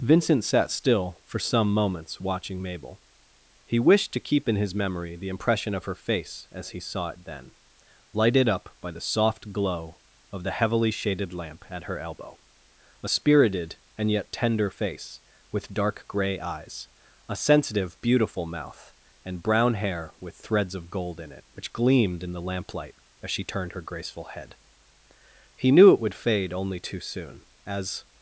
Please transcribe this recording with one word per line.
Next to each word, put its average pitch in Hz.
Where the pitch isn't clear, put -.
Vincent 139
sat -
still 95
for -
some 107
moments 98
watching 92
Mabel. 90
He 117
wished 175
to 120
keep -
in 110
his 98
memory 90
the 92
impression 101
of 92
her 98
face -
as 92
he 92
saw 87
it 87
then, 69
lighted 120
up -
by 87
the 82
soft 107
glow 90
of 92
the -
heavily 113
shaded 98
lamp 82
at 90
her 92
elbow; 80
a 101
spirited 104
and 107
yet 104
tender 107
face, -
with 104
dark 104
grey 98
eyes, 80
a 104
sensitive, 104
beautiful 117
mouth, 80
and 90
brown 113
hair 90
with 90
threads 98
of 85
gold 87
in 76
it -
which -
gleamed 113
in 87
the 87
lamplight 85
as 98
she 95
turned 90
her 90
graceful 82
head. -
He 127
knew 185
it 123
would 107
fade 98
only 95
too 87
soon, 82
as 98